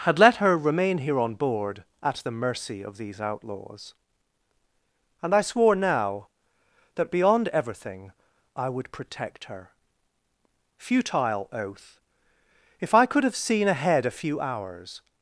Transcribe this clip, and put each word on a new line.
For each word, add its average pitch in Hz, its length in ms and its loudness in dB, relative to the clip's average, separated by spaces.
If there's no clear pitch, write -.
Had 156 120 2
let 220 200 8
her 190 200 2
remain 170 400 0
here 139 220 0
on 117 160 -2
board 104 480 -4
at - 220 -4
the 127 80 -6
mercy 117 500 -6
of 101 140 -12
these 101 240 -12
outlaws. 107 760 -10
And 175 140 0
I 208 60 6
swore 226 340 4
now, 117 520 -2
that - 160 -2
beyond 202 380 4
everything, 101 640 -6
I 131 140 -4
would 131 240 -6
protect - 540 -12
her. 95 260 -16
Futile 131 760 0
oath! 101 460 -10
If - 140 0
I 247 140 8
could 285 160 2
have 247 120 0
seen 208 320 2
ahead 151 380 2
a 120 60 0
few 151 280 -6
hours! 95 640 -8